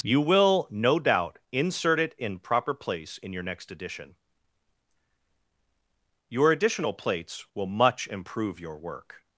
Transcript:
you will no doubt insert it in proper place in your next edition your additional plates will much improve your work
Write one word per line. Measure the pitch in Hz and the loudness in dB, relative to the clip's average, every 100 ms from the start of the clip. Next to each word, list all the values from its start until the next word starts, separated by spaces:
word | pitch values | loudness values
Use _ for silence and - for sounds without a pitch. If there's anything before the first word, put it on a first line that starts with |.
you | 107 135 | 2 2
will | 147 190 196 190 - | 4 4 6 4 0
no | 104 120 160 | 0 2 4
doubt | 135 101 85 - _ | 4 2 0 -8 _
insert | 127 175 - 165 156 | -2 -2 0 0 0
it | 160 - | -2 -4
in | 113 92 | -8 -6
proper | - 120 - | -2 -2 0
place | 135 - 87 78 - | -6 -4 -6 -8 -14
in | 98 | -10
your | 92 | -8
next | 90 90 - | -8 -8 -12
edition | 85 90 - 71 _ _ _ _ _ _ _ _ _ _ _ _ _ _ _ _ _ _ _ _ _ _ | -12 -10 -10 -14 _ _ _ _ _ _ _ _ _ _ _ _ _ _ _ _ _ _ _ _ _ _
your | 120 151 | 2 4
additional | 156 214 - 113 | 4 0 0 -4
plates | 98 120 87 80 - - | -2 -2 -2 -6 -16 -12
will | - 95 | -6 -4
much | 104 123 120 - | 4 4 4 -8
improve | 101 85 - 107 87 | -10 -8 -4 -4 -6
your | 82 | -12
work | 76 85 69 _ - _ | -10 -10 -12 _ -20 _